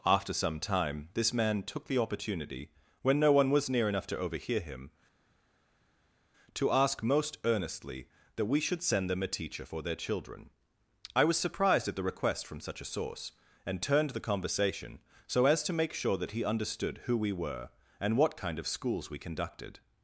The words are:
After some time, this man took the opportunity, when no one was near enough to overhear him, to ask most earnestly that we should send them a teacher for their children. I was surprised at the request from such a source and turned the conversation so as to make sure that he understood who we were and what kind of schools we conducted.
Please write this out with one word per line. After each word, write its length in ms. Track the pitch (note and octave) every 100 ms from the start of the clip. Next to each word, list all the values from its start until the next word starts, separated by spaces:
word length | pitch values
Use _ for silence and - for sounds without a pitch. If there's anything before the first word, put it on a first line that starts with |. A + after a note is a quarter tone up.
After 280 | F2+ G2 -
some 260 | F2 F2 D#2
time, 500 | - F#2+ D#2 D2 D#2+
this 180 | - A2+
man 300 | A#2+ A2 G#2
took 240 | F#2+ -
the 140 | - B2+
opportunity, 720 | A2+ G#2 - F#2 D2 C2 C#2 _ _ _
when 160 | C3 C#3+
no 120 | D3+
one 200 | C#3+ C3+
was 180 | C#3+ C3
near 180 | B2+ G#2+
enough 200 | G2 -
to 100 | -
overhear 420 | F2+ E2 - A2+
him, 300 | D#2+ C2 C2+ _ _ _ _ _ _ _ _ _ _ _ _ _ _ _ -
to 160 | - C3+
ask 320 | B2+ C3+ -
most 360 | A2+ C#3+ D3+ -
earnestly 640 | A#2 A2 E2 - C#2 C2 - _ _ -
that 80 |
we 160 | G#2+ D3
should 220 | D3+ F3
send 280 | - G2+ F#2
them 120 | F#2
a 60 | F#2+
teacher 380 | - D#2+ -
for 160 | C2 D#2+
their 140 | D#2
children. 560 | E2 - G2+ C#2 G#1+ G#1+ _ _ _ _ _ - B2
I 80 |
was 140 | D3+ E3
surprised 500 | F3 - G3 D3+ G#2
at 80 | F#2+
the 60 |
request 440 | F#2 - A#2+ - -
from 140 | D2+
such 200 | - -
a 100 | -
source 420 | G#2 D2 - - _ _ _
and 160 | - F#2
turned 300 | - C#3+ D3+
the 100 | A2+
conversation 760 | A#2 G2+ F2+ - G2+ - A2 - _ - -
so 200 | B2+ C3
as 160 | D#3
to 100 | -
make 200 | E3 D#3+
sure 240 | - A#2+ F#2+
that 140 | E2+
he 120 | A2+
understood 560 | G2+ A2 G#2+ - F2 -
who 120 | - A#2
we 160 | G#2+
were 380 | F#2 D#2 B1 B1 _ _ _
and 180 | G#2 A2+
what 200 | D3+ -
kind 220 | F2 D#2+
of 80 | D#2+
schools 420 | - B2+ F#2+ D2+
we 100 | C#2+
conducted. 600 | E2 E2 E2 - A1 - _ _